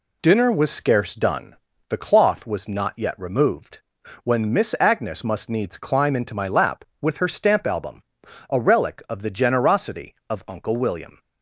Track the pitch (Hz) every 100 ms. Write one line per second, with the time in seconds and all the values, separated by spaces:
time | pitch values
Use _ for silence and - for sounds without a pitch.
0 | _ _ 160 214 247 180 151 - - 110
1 | 98 - 104 69 52 _ _ _ _ 110
2 | - 214 143 87 - 101 - 101 101 -
3 | 104 - 90 104 143 90 - - _ _
4 | - - - 120 107 143 226 - 180 226
5 | 104 78 110 107 - 113 98 - - 135
6 | 147 131 123 104 98 120 139 - - _
7 | 151 - 180 - 202 208 - 90 - 57
8 | _ _ - - - 131 120 220 95 -
9 | - 107 107 98 123 127 135 196 - 87
10 | 71 _ _ 104 - 92 - 120 123 87
11 | 71 - _ _